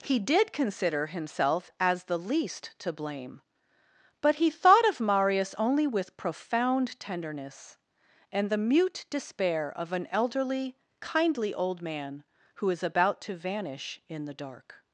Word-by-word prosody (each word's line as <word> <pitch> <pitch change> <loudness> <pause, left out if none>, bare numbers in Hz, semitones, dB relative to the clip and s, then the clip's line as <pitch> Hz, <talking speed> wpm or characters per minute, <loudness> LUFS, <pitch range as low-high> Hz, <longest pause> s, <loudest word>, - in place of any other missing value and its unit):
He 265 -3 +2
did 360 - +3
consider 175 - -1
himself 155 0 -1
as 180 0 +2
the 175 -1 -1
least 260 - -3
to 175 - -4
blame; 150 -5 -9 0.8
but 300 +1 +4
he 325 +2 +4
thought 375 +8 +8
of 400 - -4
Marius 195 -3 +2
only 270 +7 +3
with 200 -9 -3
profound 245 +8 -1
tenderness, 155 -8 -9 0.5
and 200 +1 0
the 215 - +1
mute 310 - +2
despair 180 - -2
of 170 +1 -6
an 180 -1 -2
elderly, 260 +4 -1 0.2
kindly 315 -10 +1
old 180 -1 -3
man 145 -3 -7 0.3
who 195 - 0
is 175 -1 -3
about 175 +3 +2
to 200 - -7
vanish 170 -8 -6
in 155 -2 -8
the 145 -1 -9
dark. 135 -3 -14
195 Hz, 145 wpm, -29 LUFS, 165-260 Hz, 0.8 s, thought